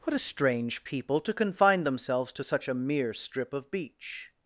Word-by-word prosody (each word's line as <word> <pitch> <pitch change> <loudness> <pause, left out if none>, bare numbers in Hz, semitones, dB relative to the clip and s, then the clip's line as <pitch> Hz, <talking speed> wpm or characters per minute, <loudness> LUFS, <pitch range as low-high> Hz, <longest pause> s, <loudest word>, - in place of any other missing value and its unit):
What 320 -3 -2
a - - +1
strange 120 - +3
people 140 +2 -3
to 220 - -2
confine 200 -4 +3
themselves 130 -2 -1
to 140 - -6
such 135 - -2
a 130 - -1
mere 130 -2 -2
strip 130 +5 0
of 140 0 -8
beach! 485 - -8
140 Hz, 190 wpm, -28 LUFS, 130-195 Hz, -, strange